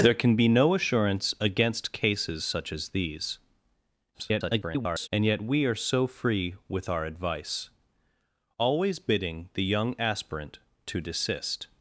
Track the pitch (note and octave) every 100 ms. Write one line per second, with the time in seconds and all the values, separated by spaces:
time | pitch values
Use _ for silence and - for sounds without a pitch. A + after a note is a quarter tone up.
0 | A#2 A#2 B2 A2+ A#2 A#2 D3+ F#3+ - A#2+
1 | G#2 G2 - - G#2+ F#2+ A#2 A2+ - -
2 | A2 G2+ - D#2+ - E2+ - D#2 - G2
3 | E2+ D2+ - - _ _ _ _ _ _
4 | _ - - G#2+ F2 A2+ E2+ G#2 A2 E2
5 | - G#2 G#2+ G#2+ G#2+ D3 C3+ A2 - B2+
6 | B2+ - A#2+ G#2 F2 F#2 _ G2 F#2 E2+
7 | D#2+ D#2+ F2 D#2 - - - _ _ _
8 | _ _ _ _ _ - A#2+ D3+ G3 F3
9 | - G#2 F2+ E2 F2 - F#2+ G#2 A2+ B2+
10 | A2+ G#2 - D#2 D2 - _ _ - F#2
11 | E2 - - D#2 - - - _